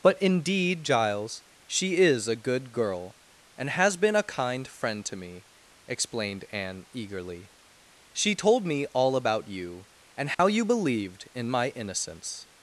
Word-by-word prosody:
"But 185 +1 +6
indeed, 185 -2 +2
Giles, 110 -5 +1 0.2
she 185 -2 +1
is 140 - +6
a 115 -1 0
good 125 +2 -3
girl, 95 -6 -3 0.4
and 130 +2 -5
has 185 +5 +4
been 215 +3 +3
a 210 - +5
kind 130 -5 -3
friend 105 -3 -5
to 100 - -5
me," 90 -1 -15 0.4
explained 100 -4 -3
Anne 95 -2 -6
eagerly. 95 -5 -10 0.6
"She 210 - +3
told 210 +3 +4
me 145 -4 -1
all 130 +1 +2
about 110 -4 0
you, 90 0 -10 0.3
and 140 +3 -3
how 175 +6 +5
you 220 +3 +3
believed 120 - -1
in 120 -1 -5
my 125 -1 +1
innocence." 105 -6 -6
125 Hz, 150 wpm, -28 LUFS, -, 0.6 s, But